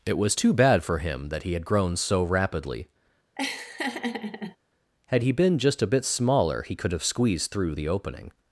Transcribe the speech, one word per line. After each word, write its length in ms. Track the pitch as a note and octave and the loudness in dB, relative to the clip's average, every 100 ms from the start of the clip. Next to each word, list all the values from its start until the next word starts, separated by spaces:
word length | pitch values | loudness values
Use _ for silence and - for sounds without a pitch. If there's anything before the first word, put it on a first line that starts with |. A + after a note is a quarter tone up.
It 140 | - E2 | -2 0
was 180 | G#2 | 0
too 200 | - A#3 | 2 2
bad 280 | D3 C3+ G2 | 6 6 6
for 180 | - E2 | 2 -2
him 280 | D#2+ C2+ C#2+ | -2 -4 -6
that 160 | D#2 | -6
he 100 | F#2 | -4
had 120 | E2+ E2 | -4 0
grown 300 | G#2 F#2 F2 | 2 2 -2
so 280 | - F#2+ | 0 0
rapidly. 640 | F2 F#2 F#2+ D#2+ D2 A#1 - _ _ _ _ - C4+ - - - C#4 - A#3+ A3+ G#3+ - G3 - _ _ _ _ _ | 2 2 2 -2 -6 -8 -10 _ _ _ _ -8 -6 -6 -14 -8 -8 -4 -6 -6 -10 -10 -12 -14 _ _ _ _ _
Had 180 | B2+ | 0
he 80 | B2 | 2
been 260 | B2+ F#3 D#3+ | 4 4 4
just 240 | C#3 - | 2 2
a 60 | G2+ | 0
bit 160 | C3 | 0
smaller 580 | - - A#2+ C3+ E2 A#1+ | 0 0 2 4 2 -2
he 140 | - F#2+ | -6 -4
could 160 | - | -2
have 120 | E2+ | -2
squeezed 460 | - - A#2+ E2+ - | -4 0 2 2 -2
through 260 | G2+ F2 | -2 -2
the 140 | D2+ D2+ | -2 -2
opening. 440 | G2 - B1 G1+ _ _ | -4 -4 -12 -16 _ _